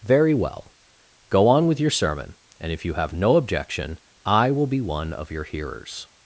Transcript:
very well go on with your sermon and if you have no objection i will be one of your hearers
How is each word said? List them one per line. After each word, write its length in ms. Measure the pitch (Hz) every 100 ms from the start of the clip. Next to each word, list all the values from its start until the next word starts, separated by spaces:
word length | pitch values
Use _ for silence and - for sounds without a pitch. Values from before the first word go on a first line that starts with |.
very 300 | 104 135 160
well 400 | 143 78 - - _ _ _ _ _ _
go 180 | 95 110
on 200 | 139 170
with 120 | 147
your 120 | 151
sermon 440 | - 82 73 - - _ _
and 120 | 82
if 140 | 80
you 80 | 87
have 200 | 82 78
no 240 | 80 104 160
objection 640 | 120 78 - - 67 82 _ _
i 260 | 95 107 123
will 160 | 139 143
be 140 | 135
one 320 | 104 76 80
of 180 | 78 78
your 120 | 78
hearers 640 | 76 78 73 57 - - - _